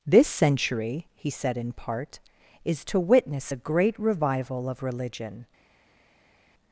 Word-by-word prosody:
"This 225 - +9
century," 135 - +1
he 150 - -6
said 130 -3 -3
in 120 0 -5
part, 120 +4 -8 0.4
"is 165 -4 -3
to 190 - +1
witness 170 - +3
a 140 - -3
great 180 - +1
revival 135 - -1
of 130 0 -7
religion. 120 -3 -7
135 Hz, 125 wpm, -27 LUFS, 125-165 Hz, 0.4 s, This